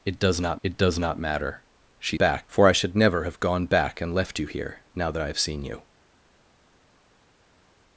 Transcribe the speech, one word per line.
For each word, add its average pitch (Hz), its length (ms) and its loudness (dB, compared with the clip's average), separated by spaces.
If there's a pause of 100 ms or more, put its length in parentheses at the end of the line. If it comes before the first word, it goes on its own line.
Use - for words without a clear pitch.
"It 92 160 -4
does 90 200 2
not 87 220 -4
it 87 160 -4
does 90 200 2
not 82 220 -2
matter," 73 440 -4 (360)
she - 200 -6
back, 78 340 2
"for 101 220 6
I 92 40 6
should 90 220 -2
never 92 300 4
have 85 160 -6
gone 90 240 0
back 80 340 0
and 85 160 -4
left 92 240 -2
you 76 80 -4
here, - 360 -10 (120)
now 85 160 -2
that 78 120 -6
I 76 40 -4
have 73 120 -6
seen 73 260 -4
you." - 180 -10 (2250)